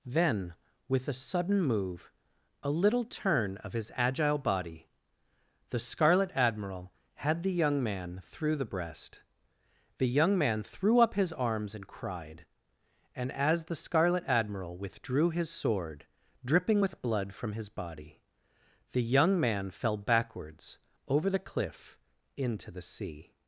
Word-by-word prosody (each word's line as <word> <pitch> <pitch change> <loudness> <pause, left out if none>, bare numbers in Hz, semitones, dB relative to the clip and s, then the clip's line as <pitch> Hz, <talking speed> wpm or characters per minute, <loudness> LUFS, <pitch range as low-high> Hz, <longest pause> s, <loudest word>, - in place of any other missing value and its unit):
Then, 120 - +1 0.3
with 130 -1 0
a 145 - 0
sudden 180 +9 +1
move, 100 - -1 0.5
a 140 - 0
little 205 +10 +3
turn 150 - 0
of - - -11
his 115 -2 -4
agile 145 +4 +2
body, 90 - -2 0.8
the 120 - -2
Scarlet 175 - +4
Admiral 100 -7 0 0.2
had 155 +3 -1
the 190 - +1
young 150 -6 +2
man 95 -5 -4
through 155 - -2
the 135 -3 -2
breast. 85 -6 -7 0.8
The 130 - +3
young 155 +10 +4
man 115 -10 +2
threw 215 - +3
up 235 -1 +6
his 195 -3 +1
arms 110 -7 -2
and 100 -2 -10
cried; 80 -4 -9 0.7
and 125 +1 -3
as 160 +4 +1
the 170 - -4
Scarlet 175 +3 +3
Admiral 100 -6 0
withdrew 130 - 0
his 170 -1 -1
sword, 85 - -2 0.4
dripping 180 - +4
with 195 -1 0
blood 100 -5 -2
from 105 -3 -5
his 110 -2 -6
body, 80 -6 -10 0.7
the 125 - +2
young 145 +10 +5
man 100 -6 +1
fell 105 +3 -2
backwards 110 -7 -1 0.3
over 150 +8 +3
the 195 0 0
cliff - - -6 0.4
into 120 -6 -3
the 90 0 -10
sea. 75 -3 -4
125 Hz, 145 wpm, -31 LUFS, 100-160 Hz, 0.8 s, up